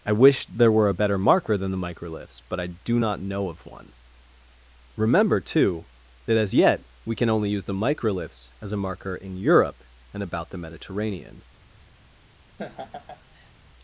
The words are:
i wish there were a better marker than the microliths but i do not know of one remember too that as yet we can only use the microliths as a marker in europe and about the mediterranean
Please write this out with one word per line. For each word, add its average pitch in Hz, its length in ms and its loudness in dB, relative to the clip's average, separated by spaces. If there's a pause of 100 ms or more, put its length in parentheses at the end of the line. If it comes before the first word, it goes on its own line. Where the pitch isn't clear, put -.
i 110 100 0
wish 135 340 6
there 113 240 4
were 110 180 4
a 101 60 2
better 101 240 0
marker 110 400 2
than 95 140 -2
the 90 220 -4
microliths 80 540 -12
but 90 120 -4
i 90 80 -4
do 117 320 -2
not 104 240 -2
know 98 280 -4
of - 160 -14
one - 280 -18 (1000)
remember 120 440 2
too 95 460 0 (420)
that 113 100 2
as 107 180 0
yet 135 300 4 (220)
we 113 100 -4
can 117 140 0
only 107 200 0
use 101 160 -2
the 98 80 -6
microliths 101 760 -4 (100)
as 104 120 -8
a 104 40 -4
marker 95 380 -6
in 92 220 -10
europe 107 460 2 (300)
and 101 80 -6
about 87 280 -6
the 92 80 -10
mediterranean 87 880 -8 (2500)